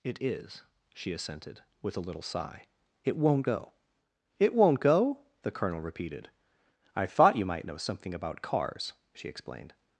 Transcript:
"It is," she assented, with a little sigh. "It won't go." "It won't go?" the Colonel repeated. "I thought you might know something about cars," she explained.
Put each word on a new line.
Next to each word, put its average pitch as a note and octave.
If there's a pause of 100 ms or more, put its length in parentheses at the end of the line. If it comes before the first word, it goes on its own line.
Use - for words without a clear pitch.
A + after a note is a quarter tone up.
"It B2+
is," A#2+ (320)
she -
assented, - (200)
with G#2
a G2
little E2+
sigh. - (380)
"It -
won't D3
go." A#2+ (680)
"It G#3
won't F#3
go?" G#3+ (240)
the A2
Colonel F2
repeated. D#2+ (640)
"I G2
thought F3
you G2+
might E2+
know D#2
something F#2
about E2
cars," - (220)
she -
explained. B1+ (280)